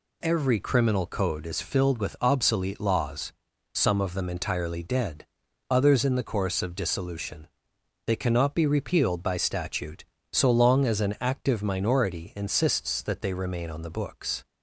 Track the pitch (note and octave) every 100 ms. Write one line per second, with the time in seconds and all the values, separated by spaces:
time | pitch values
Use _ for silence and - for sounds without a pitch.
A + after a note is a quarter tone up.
0 | _ _ E3 E3 C#3 A2 - B2 A#2 G2+
1 | F2 - F#2+ D#2 D#2+ - - C3+ C#3 A#2+
2 | G2+ - B2 C3+ - G#2 F#2 - G#2 F2+
3 | C#2+ C#2+ - _ _ _ _ - A#2+ G2+
4 | F#2+ F#2 F#2 F2 - F2+ E2+ E2+ E2+ B2+
5 | G2+ D2+ - _ _ _ _ B2+ C#3+ C3+
6 | C#3 B2+ - G#2+ F#2 - F2+ F2 F2 -
7 | F2+ E2+ - D#2 D#2 _ _ _ _ _
8 | - A#2 A#2+ A#2 C#3 - D3+ D3 - F3
9 | A2 F2 F#2 F2+ - F#2+ D#2+ - D#2+ D#2
10 | - _ _ - C3 A#2+ A#2+ C3 C3 G#2
11 | G2+ G#2 B2 C3+ - A2 G#2 F#2+ G2+ C3
12 | G2+ E2+ E2 - G2+ - D#3 - - -
13 | - G2 G2 F#2 F#2 F2 E2+ D#2+ D#2+ F#2+
14 | G2+ - - - _ _